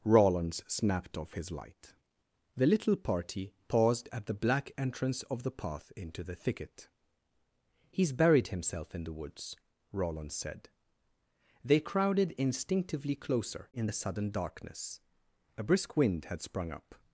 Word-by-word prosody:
Rawlins 95 Hz, -6 st, +6 dB
snapped 95 Hz, -5 st, 0 dB
off -, -, -8 dB
his -, -, -7 dB
light. -, -, -12 dB, 0.6 s
The 130 Hz, +2 st, +4 dB
little 215 Hz, +3 st, +5 dB
party 95 Hz, -, -3 dB
paused 115 Hz, 0 st, +4 dB
at 115 Hz, -3 st, -7 dB
the 110 Hz, -, -1 dB
black 125 Hz, +7 st, +1 dB
entrance 130 Hz, -1 st, -1 dB
of 125 Hz, -3 st, -5 dB
the 130 Hz, -, -2 dB
path 75 Hz, -, -8 dB
into 85 Hz, +2 st, -9 dB
the 90 Hz, -1 st, -9 dB
thicket. -, -, -6 dB, 1.0 s
"He's 180 Hz, -7 st, +2 dB
buried 155 Hz, -3 st, +7 dB
himself 85 Hz, -4 st, -3 dB
in 85 Hz, -3 st, -6 dB
the 80 Hz, -, -7 dB
woods," 80 Hz, -, -9 dB, 0.4 s
Rawlins 85 Hz, -6 st, -3 dB
said. -, -, -6 dB, 1.0 s
They 145 Hz, +4 st, +7 dB
crowded 195 Hz, +2 st, +2 dB
instinctively 145 Hz, +3 st, 0 dB
closer 125 Hz, -6 st, -3 dB
in 115 Hz, -4 st, -2 dB
the 110 Hz, -, -1 dB
sudden 105 Hz, 0 st, -2 dB
darkness. 90 Hz, -5 st, -6 dB, 0.6 s
A 110 Hz, -, -5 dB
brisk 185 Hz, -, +2 dB
wind 100 Hz, -, +4 dB
had -, -, -8 dB
sprung 85 Hz, -4 st, -5 dB
up. 70 Hz, -, -13 dB
115 Hz, 145 wpm, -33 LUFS, 90-140 Hz, 1.0 s, buried